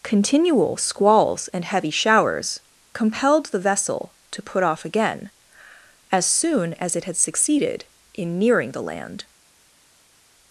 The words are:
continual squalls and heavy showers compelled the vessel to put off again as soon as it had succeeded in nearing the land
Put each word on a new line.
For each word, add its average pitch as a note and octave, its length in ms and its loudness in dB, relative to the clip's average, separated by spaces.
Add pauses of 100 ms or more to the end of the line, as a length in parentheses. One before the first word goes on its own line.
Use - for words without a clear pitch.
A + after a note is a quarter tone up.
continual C4+ 720 2
squalls - 680 2
and F3+ 180 -6
heavy F#3 240 -2
showers F3+ 720 2 (320)
compelled C#4 540 2
the G3+ 120 -4
vessel - 540 -2 (180)
to - 100 -12
put - 220 -2
off D#3+ 220 -2
again G3 460 -2 (800)
as F#3 140 2
soon A3+ 500 0
as F3+ 200 -4
it E3+ 80 -2
had E3+ 140 -8
succeeded - 680 0 (280)
in E3+ 260 -4
nearing G3+ 320 2
the A#2+ 120 -8
land E2 420 -10 (1300)